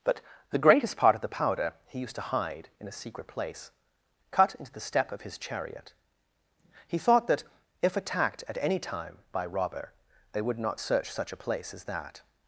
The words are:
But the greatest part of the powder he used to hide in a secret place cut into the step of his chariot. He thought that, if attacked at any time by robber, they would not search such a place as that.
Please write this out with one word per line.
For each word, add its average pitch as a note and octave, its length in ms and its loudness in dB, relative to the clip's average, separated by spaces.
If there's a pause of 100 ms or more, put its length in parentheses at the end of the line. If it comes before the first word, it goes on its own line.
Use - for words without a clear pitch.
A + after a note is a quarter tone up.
But - 180 0 (280)
the C#3 100 0
greatest A3 380 6
part A2 180 8
of G#2+ 60 -6
the A2 60 -4
powder F#2+ 460 0 (120)
he - 140 -8
used B2+ 160 -8
to G#2 60 -4
hide E2 480 -4 (100)
in A2 80 -10
a G2 40 -10
secret - 360 -12
place - 440 -8 (600)
cut F#3+ 240 6
into C#3 160 -14
the - 80 -12
step - 320 0
of G2+ 100 -8
his F#2+ 160 -10
chariot. - 560 -8 (960)
He E3+ 100 -2
thought A#3 300 6
that, D3 160 2 (380)
if F3+ 160 2
attacked F3+ 500 -2
at - 140 -6
any F3+ 180 0
time E2+ 400 -8 (120)
by F2+ 140 -2
robber, F2 480 -4 (400)
they G#2+ 80 -2
would A2+ 180 -2
not A2 220 -2
search - 320 0
such - 220 -6
a F#2 40 -10
place F#2+ 360 -6
as F#2 120 -14
that. D#2+ 360 -8 (260)